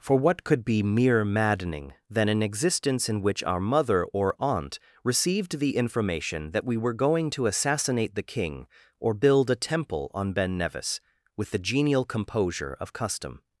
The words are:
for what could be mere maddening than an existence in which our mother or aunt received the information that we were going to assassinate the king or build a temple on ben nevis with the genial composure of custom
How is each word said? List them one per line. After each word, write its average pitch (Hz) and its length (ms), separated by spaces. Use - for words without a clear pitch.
for 135 160
what 156 260
could 131 220
be 110 160
mere 113 420
maddening 95 680
than 107 180
an 107 140
existence 117 640
in 107 140
which 95 220
our 90 160
mother 110 460
or 98 340
aunt 95 400
received 175 560
the 143 180
information 87 760
that 101 140
we 120 100
were 113 180
going 151 360
to 135 160
assassinate 123 720
the 101 80
king 73 420
or 113 140
build 135 380
a 123 40
temple 117 560
on 98 220
ben 92 240
nevis 85 420
with 104 140
the 104 80
genial 131 440
composure 92 760
of - 140
custom 85 500